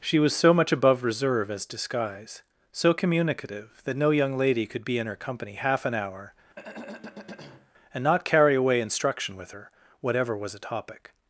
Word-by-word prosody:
She 160 - +2
was 150 -1 +3
so 165 - +7
much 165 -1 +3
above 130 -5 +4
reserve 115 -2 -1
as 100 -1 -6
disguise. 110 -3 -6 0.3
So 170 - +3
communicative 160 - -2
that 135 - -4
no 150 +2 +2
young 140 -3 +2
lady 130 -4 +1
could - - -9
be 125 -1 -2
in 115 - -3
her 105 -2 -7
company 115 -2 -10
half 135 +5 -1
an - - -1
hour, 100 -2 -7 1.6
and 130 - -6
not 165 +5 +2
carry 150 -3 +6
away 130 -2 +3
instruction 110 -3 -2
with 90 -1 -15
her, - - -17 0.3
whatever 120 -1 -1
was 105 0 -9
a - - -17
topic. - - -10
125 Hz, 175 wpm, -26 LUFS, 105-145 Hz, 1.6 s, so